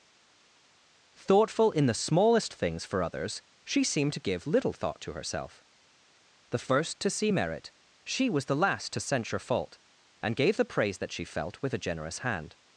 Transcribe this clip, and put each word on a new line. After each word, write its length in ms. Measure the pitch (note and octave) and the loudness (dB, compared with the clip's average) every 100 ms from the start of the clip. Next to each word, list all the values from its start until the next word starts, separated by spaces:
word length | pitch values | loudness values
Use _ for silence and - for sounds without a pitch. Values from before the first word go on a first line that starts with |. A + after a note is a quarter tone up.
| _ _ _ _ _ _ _ _ _ _ _ - | _ _ _ _ _ _ _ _ _ _ _ -14
"Thoughtful 560 | - G3 A3 - A3 | 6 6 6 4 4
in 140 | D#3 C#3 | 6 2
the 80 | |
smallest 600 | G#2+ - D#3+ A3 A3+ - | 2 2 4 6 4 2
things 300 | - F2 E2 | -2 -2 -2
for 180 | - G2 | -4 -2
others, 400 | E2 C2 F#2+ - _ _ | -2 -4 -6 -8 _ _
she 200 | - C#4+ | -2 0
seemed 280 | C4 D#3+ C#3+ | 0 2 0
to 60 | - | -2
give 260 | - F2+ - | -4 -4 0
little 260 | A3 C#3 | 0 0
thought 280 | - E2 - | -4 -6 -6
to 120 | - | -10
herself. 500 | D#2 - D#2+ C2+ - _ _ _ _ _ _ _ _ _ | -8 -6 -8 -8 -16 _ _ _ _ _ _ _ _ _
The 80 | B2 | -6
first 420 | - C3 D#3+ - | 2 0 0 -4
to 100 | G3 | -4
see 220 | - G#3+ | 0 0
merit, 420 | F3+ F2 D#2 - _ _ _ | 2 0 -4 -10 _ _ _
she 260 | - - C4 | -8 -2 0
was 160 | D3 - | 0 0
the 100 | C#3+ | 0
last 360 | F#3+ A2+ - | 0 -2 -6
to 60 | - | -6
censure 400 | - C3 G#2+ G2+ | -2 -4 -2 -6
fault, 380 | - A2 D#2 - _ _ _ _ | -2 -2 -2 -14 _ _ _ _
and 140 | G#2+ A2 | -4 2
gave 220 | D3+ A3+ | 2 2
the 80 | |
praise 340 | A#3 - G#2+ F#2+ | 0 2 0 0
that 140 | F2+ | -8
she 120 | - | -6
felt 360 | E2+ F2+ D#2 - | -6 -4 -6 -4
with 120 | C3+ | -4
a 40 | A2 | -4
generous 420 | F#2 E2 D#2 - | -4 -4 -6 -6
hand. 360 | B2+ G2 D#2 - _ | -4 -6 -8 -18 _